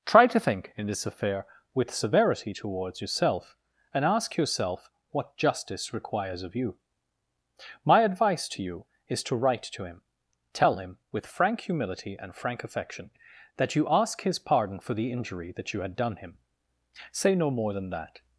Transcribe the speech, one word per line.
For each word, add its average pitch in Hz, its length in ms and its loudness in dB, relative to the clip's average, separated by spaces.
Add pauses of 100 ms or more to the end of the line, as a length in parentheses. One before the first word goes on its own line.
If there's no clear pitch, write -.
Try 240 220 10
to 240 120 4
think 104 380 0
in 107 120 -2
this 101 180 -2
affair 98 400 -2 (280)
with 123 200 0
severity 135 600 2
towards 92 480 -6
yourself, 98 540 -2 (380)
and 139 120 0
ask 214 320 0
yourself 101 520 -2 (220)
what - 260 -6
justice - 560 -2
requires 98 500 -6
of 90 120 -10
you. 120 200 -2 (1080)
My 180 160 8
advice 202 480 0
to - 140 -8
you 90 220 -6 (220)
is - 160 -4
to - 120 -2
write 123 280 0
to - 200 -10
him. 87 180 -12 (520)
Tell 127 260 4
him, 92 180 -10 (140)
with - 160 -4
frank 214 340 0
humility 104 580 -4
and 92 160 -14
frank 120 280 -6
affection, - 460 -8 (480)
that 131 180 0
you 151 140 2
ask 202 320 2
his 185 180 0
pardon 104 400 0
for - 140 -6
the 113 180 -2
injury 92 440 -6
that - 180 -8
you 101 80 -2
had 92 140 -6
done 117 220 -2
him. 90 200 -16 (720)
Say 196 240 2
no 160 160 2
more 110 220 -2
than 95 160 -6
that. 82 300 -8 (180)